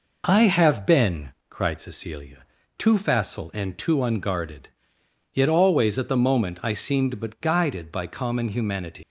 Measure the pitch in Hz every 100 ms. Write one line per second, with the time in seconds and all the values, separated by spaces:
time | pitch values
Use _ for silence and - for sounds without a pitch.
0 | _ _ - 202 226 175 165 120 98 160
1 | 107 82 69 _ _ - 87 78 - -
2 | 90 76 71 76 _ _ _ - 220 214
3 | - 120 98 - 85 107 98 90 - 151
4 | 123 110 101 90 80 71 - _ _ _
5 | _ _ _ - 135 165 190 156 110 107
6 | - 131 127 131 92 87 117 107 - 139
7 | 131 110 107 - 160 175 165 95 80 92
8 | 87 - 123 120 117 110 107 98 87 -
9 | -